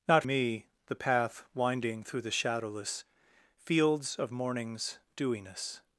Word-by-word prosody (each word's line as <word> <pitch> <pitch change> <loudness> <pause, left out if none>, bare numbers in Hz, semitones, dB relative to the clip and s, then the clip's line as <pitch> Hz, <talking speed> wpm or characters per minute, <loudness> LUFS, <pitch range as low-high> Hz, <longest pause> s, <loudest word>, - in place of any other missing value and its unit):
Not 160 -2 +9
me 125 -5 +1 0.2
the - - -3
path 120 -3 +2
Winding 125 -3 0
through 125 +4 -4
the 110 - -5
shadowless 110 -4 -1 0.5
Fields 155 -4 +3
of 125 - -2
morning's 120 -3 -3 0.2
dewiness! 105 -9 -3
120 Hz, 120 wpm, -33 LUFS, 110-130 Hz, 0.5 s, Not